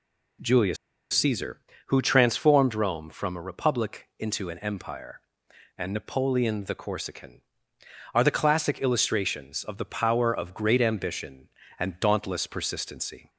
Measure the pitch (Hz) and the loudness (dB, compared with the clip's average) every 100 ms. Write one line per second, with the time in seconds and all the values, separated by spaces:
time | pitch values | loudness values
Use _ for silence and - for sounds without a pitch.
0 | _ _ _ _ 110 123 98 82 _ _ | _ _ _ _ 2 4 4 -2 _ _
1 | _ - 147 104 67 - _ - - 135 | _ 0 0 -2 -6 -10 _ -20 0 0
2 | 127 135 120 - 156 143 131 107 101 80 | 4 6 6 6 6 6 4 2 -2 -2
3 | 80 - 95 90 87 - 156 131 110 - | -8 -6 -6 -4 -8 -2 -2 0 -4 -6
4 | - _ 110 - 90 82 107 98 - 69 | -20 _ -6 -4 -6 -6 -6 -6 -8 -10
5 | 64 - _ _ _ - - - 92 104 | -12 -16 _ _ _ -20 -20 -8 -6 -6
6 | - 135 135 127 117 107 98 92 - 90 | -2 0 2 2 2 0 -4 -8 -6 -8
7 | - - 69 60 _ _ _ _ - - | -8 -12 -18 -20 _ _ _ _ -20 -20
8 | - 120 123 - 151 156 - - 135 120 | -2 2 2 4 2 2 0 0 0 2
9 | - 110 95 82 69 - - 101 104 - | 0 0 -2 -6 -10 -10 -8 -8 -8 -2
10 | 113 117 117 98 87 95 107 120 113 107 | 0 2 2 0 -6 -2 2 4 4 0
11 | 90 - - 131 - _ - - 92 85 | -4 -6 -10 -14 -20 _ -20 -6 -6 0
12 | 107 104 - 90 - 95 - 82 - 69 | 2 2 0 -6 -4 -6 -6 -8 -10 -10
13 | - 65 - | -10 -10 -18